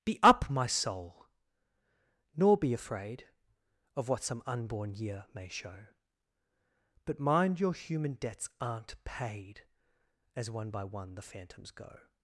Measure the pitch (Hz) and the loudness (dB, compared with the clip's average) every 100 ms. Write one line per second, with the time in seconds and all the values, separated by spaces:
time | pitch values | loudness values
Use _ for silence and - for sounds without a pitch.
0 | - 240 - - - 131 120 - - 95 | -4 8 10 10 4 0 0 0 -2 -4
1 | 85 - - _ _ _ _ _ _ _ | -10 -16 -20 _ _ _ _ _ _ _
2 | _ _ _ 151 196 202 143 117 - 101 | _ _ _ 4 6 6 4 0 -4 -8
3 | 101 127 - _ _ _ _ _ _ - | -8 -12 -18 _ _ _ _ _ _ -6
4 | 123 123 - 120 131 123 110 110 104 101 | 0 0 0 -6 -4 -4 -2 -4 -4 -4
5 | 107 98 - 104 90 - 90 95 107 _ | -6 -8 -12 -14 -10 -10 -10 -16 -20 _
6 | _ _ _ _ _ _ _ _ _ _ | _ _ _ _ _ _ _ _ _ _
7 | - 139 143 160 190 175 190 165 - 160 | -6 0 4 4 4 4 0 0 -4 -2
8 | 147 131 120 101 - _ 120 113 110 - | -2 -4 -8 -6 -12 _ -6 -4 -10 -12
9 | - - 120 104 95 107 - _ _ _ | -10 -6 -6 -6 -12 -18 -20 _ _ _
10 | _ _ _ - 113 110 107 107 98 101 | _ _ _ -8 -6 -6 -4 -6 -6 -8
11 | 95 92 - 98 90 - 98 - - - | -10 -12 -14 -14 -16 -16 -18 -16 -16 -18
12 | - _ | -20 _